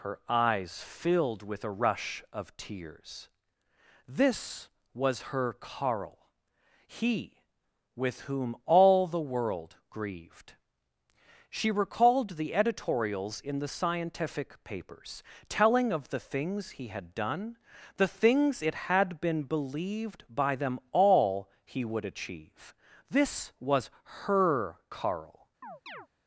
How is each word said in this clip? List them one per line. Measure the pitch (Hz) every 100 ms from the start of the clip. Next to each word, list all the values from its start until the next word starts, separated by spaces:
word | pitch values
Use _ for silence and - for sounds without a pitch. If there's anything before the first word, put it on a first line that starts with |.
Her | 101 101 -
eyes | 117 117 104 90 -
filled | - - 170 175 139 107
with | 104 104
a | 110
rush | 98 117 101 - - -
of | 110 92 -
tears. | - 101 80 73 - - - _ _ _ _ _ _ _ -
This | 139 277 - - - - _ _
was | 120 135 123 -
her | 135 123
Karl | 104 - - 135 110 85 - _ _ _ _ _ _ _
he | - 240 208 98 _ _ _ _ _ _
with | - 127 -
whom | - 139 123 117
all | - 170 190 190
the | 185 170
world | 147 123 117 90 80 - _
grieved! | 110 104 90 82 - - - _ _ _ _ _ _ _ - _
She | - 220
recalled | 202 196 - 240 254 214
the | 156 156
editorials | 175 214 220 - 131 107 101 101 110
in | 135 143
the | 143
scientific | - 175 170 170 - 160 - 139 -
papers, | - 98 - - - - - - -
telling | - 220 247 247
of | 160 -
the | 127
things | - 139 160 202 185 -
he | 120
had | 101 87
done, | 110 107 156 220 233 _ - - -
the | 190
things | - 226 269 294 254
it | 156
had | - - 185 196 165
been | 170 160
believed | 131 156 135 147 185 214 220 - -
by | 117 139
them | 131 139 127 _
all | 170 202 175 104 95 98 _
he | _ 131
would | 117 110
achieve. | 98 - - 85 80 _ - _ _ - _
This | 247 285 - - _
was | 131 135 - _ - -
her | - 196 185 135 95 - _
Karl! | - 110 87 80 - _ _ 880 622 - 554 339 _